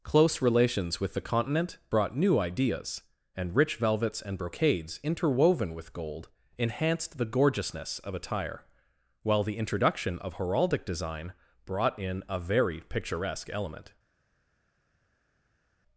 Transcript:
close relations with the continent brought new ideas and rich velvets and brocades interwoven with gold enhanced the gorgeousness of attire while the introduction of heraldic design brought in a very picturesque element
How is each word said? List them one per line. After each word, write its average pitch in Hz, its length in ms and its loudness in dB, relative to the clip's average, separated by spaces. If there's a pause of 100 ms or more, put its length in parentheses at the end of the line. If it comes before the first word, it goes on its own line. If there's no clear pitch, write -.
close 156 380 4
relations 117 580 4
with 98 140 -2
the - 80 -2
continent 139 560 0 (120)
brought 107 260 2
new 160 240 4
ideas 92 640 0 (320)
and 90 200 -4
rich 151 220 4
velvets 110 440 0
and 98 160 -6
brocades 87 680 -2
interwoven 143 720 2
with 82 200 -10
gold 80 340 -8 (300)
enhanced 160 640 -2
the 123 80 0
gorgeousness 110 720 0
of 95 160 -8
attire 87 500 -6 (580)
while 107 200 2
the 107 140 -2
introduction 98 640 0
of 90 160 -8
heraldic 123 500 0
design 82 480 -6 (320)
brought 104 340 -2
in 92 280 -4
a 95 120 -4
very 90 420 0
picturesque 90 680 -6
element 95 440 -8 (2000)